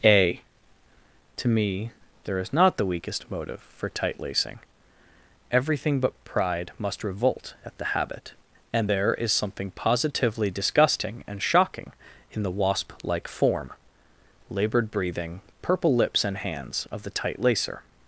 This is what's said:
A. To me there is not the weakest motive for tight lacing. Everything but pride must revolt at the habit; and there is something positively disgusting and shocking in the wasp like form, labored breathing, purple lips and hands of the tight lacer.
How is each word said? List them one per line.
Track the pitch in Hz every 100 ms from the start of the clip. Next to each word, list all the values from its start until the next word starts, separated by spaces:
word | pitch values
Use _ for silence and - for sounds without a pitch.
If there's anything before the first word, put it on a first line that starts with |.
A. | 110 101 90 - _ _ _ _ _ _ _ _ _ -
To | 120
me | 113 104 95 113 - - _
there | - 95
is | 92
not | 147 185 -
the |
weakest | 98 87 107 101 -
motive | 92 78 - -
for | - 101
tight | - 87 -
lacing. | 71 69 - - - _ _ _ - - _ _ _
Everything | 123 139 147 151 139
but | 127 -
pride | - - 92 87 87 -
must | 101 -
revolt | 104 98 123 - - -
at | - -
the | - -
habit; | 69 - - - _ _ _
and | 117 104
there | 98 101 -
is | 110
something | - 98 - 98
positively | - 113 123 156 - 120 110 104
disgusting | 98 - - 151 - 98 117 -
and | 101
shocking | - 170 185 - - - - - _
in | 113
the | 101
wasp | 95 95 95 - -
like | 95 87 -
form, | - 131 87 69 - _ _ _ _ _ _ -
labored | 98 107 120 110
breathing, | 104 92 87 85 90 - _
purple | - 185 165
lips | 120 110 -
and | 104 95
hands | 98 76 62 - -
of | 107
the | 101
tight | - 95 -
lacer. | 123 117 - - - _